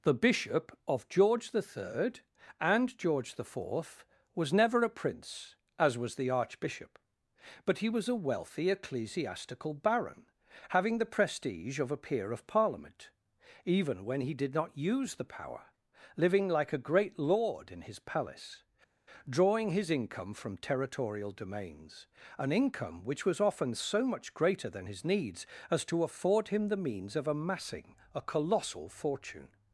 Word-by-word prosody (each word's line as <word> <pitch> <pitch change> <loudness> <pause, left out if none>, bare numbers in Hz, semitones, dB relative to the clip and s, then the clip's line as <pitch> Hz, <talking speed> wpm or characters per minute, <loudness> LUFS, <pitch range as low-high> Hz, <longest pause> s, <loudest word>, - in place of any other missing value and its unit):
The - - +6
bishop - - +3
of - - 0
George 215 +5 +5
the - - +1
Third - - -4 0.4
and 250 +2 +4
George 150 - 0
the - - -7
Fourth - - -6 0.3
was 165 0 -1
never 230 +3 +7
a 230 - +6
prince, 220 - -6 0.2
as 125 -5 +5
was 120 -1 -4
the 130 -2 -1
archbishop, 125 -2 -3 0.7
but 190 -1 +2
he 220 +2 +1
was 230 -1 -1
a 245 -5 0
wealthy 170 +5 -1
ecclesiastical 130 - -4
baron, 215 +11 0 0.4
having 225 +5 +3
the 230 -1 0
prestige 135 - 0
of 145 0 -1
a 145 - -1
Peer 130 - -3
of 120 - -7
Parliament, 215 0 +1 0.6
even 175 - +1
when 130 +3 -1
he 145 +5 -2
did 135 0 -2
not 155 -1 -1
use 235 - 0
the - - -7
power, - - -12 0.5
living 190 +4 +5
like 155 -4 +2
a 140 -4 -3
great 190 +4 +3
lord 195 - +1
in 90 -2 -13
his - - -13
palace, - - -6 0.6
drawing 200 - +4
his 195 -1 0
income 105 - -2
from 100 -3 -8
territorial 125 -7 -3
domains, 95 -7 -11 0.3
an 135 - 0
income 215 - 0
which 140 +7 -4
was 190 +1 +2
often 190 - +2
so 215 - +1
much 255 - -4
greater 180 +4 +2
than 95 -2 -10
his 100 0 -10
needs 195 +4 -1 0.2
as 165 - +2
to 170 -1 +1
afford 205 +7 +2
him 210 +1 +1
the 205 -3 -1
means 100 -5 -5
of 155 - -1
amassing 155 +4 -3 0.2
a - - -3
colossal 165 +7 -1
fortune. 140 -7 -6
160 Hz, 155 wpm, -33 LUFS, 130-205 Hz, 0.7 s, never